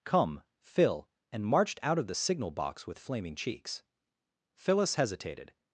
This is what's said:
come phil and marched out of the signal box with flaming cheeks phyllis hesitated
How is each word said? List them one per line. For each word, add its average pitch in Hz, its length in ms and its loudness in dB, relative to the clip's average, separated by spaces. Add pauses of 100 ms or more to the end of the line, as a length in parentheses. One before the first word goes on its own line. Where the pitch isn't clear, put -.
come 92 380 2 (200)
phil 104 460 2 (240)
and 107 140 -4
marched 156 380 2
out 160 160 2
of 120 80 -2
the 92 80 -6
signal 135 360 -2
box 73 360 -6
with 87 120 -10
flaming 95 360 -6
cheeks - 480 -8 (760)
phyllis 196 380 2
hesitated 92 580 -2 (220)